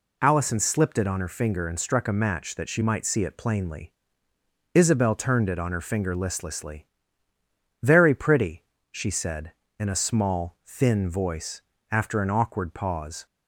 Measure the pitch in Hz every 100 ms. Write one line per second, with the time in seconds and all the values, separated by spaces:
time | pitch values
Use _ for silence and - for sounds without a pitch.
0 | _ _ 135 151 - 110 - - 156 -
1 | 98 95 87 - 117 92 85 85 - 123
2 | - 101 110 85 - - 85 - 110 104
3 | - 110 85 - 117 107 90 76 80 _
4 | _ _ _ _ _ _ _ 165 170 135
5 | 117 110 131 123 98 87 85 87 - 110
6 | 92 90 92 - 80 - 78 76 _ _
7 | _ _ _ _ _ _ _ _ 117 165
8 | 170 131 - 147 92 80 _ _ _ -
9 | 104 - 90 78 80 _ _ _ 104 95
10 | - 113 98 90 85 _ - - 127 107
11 | 92 90 92 80 - - _ _ _ 110
12 | - 107 98 104 113 - 87 - 95 85
13 | 76 80 - _